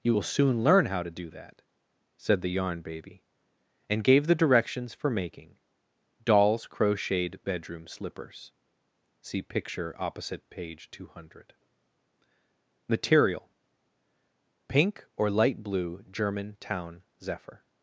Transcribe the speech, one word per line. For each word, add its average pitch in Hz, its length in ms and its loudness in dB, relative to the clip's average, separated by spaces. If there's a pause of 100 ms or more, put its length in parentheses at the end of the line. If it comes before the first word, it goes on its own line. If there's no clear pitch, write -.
"You 120 120 4
will 104 100 2
soon 131 400 2
learn 165 220 4
how 95 180 -2
to 85 80 -6
do 85 200 -10
that," 85 300 -16 (540)
said 98 260 2
the 90 100 -2
Yarn 90 300 -2
Baby, 80 440 -12 (640)
and 107 120 0
gave 135 260 6
the 165 140 4
directions 123 520 2
for - 160 -4
making, 90 500 -6 (640)
Doll's 107 440 4
Crocheted 95 760 0
Bedroom 85 420 -6
Slippers - 680 -12 (680)
(See - 200 -6
picture 90 600 -6
opposite - 480 -8
page 82 400 -12
two - 180 -16
hundred) 80 460 -20 (1300)
Material: 113 640 2 (1160)
Pink 175 360 0 (120)
or 107 120 0
light 107 320 2
blue 95 480 -4
German 101 520 -4
town 87 420 -8 (180)
zephyr. - 440 -10 (180)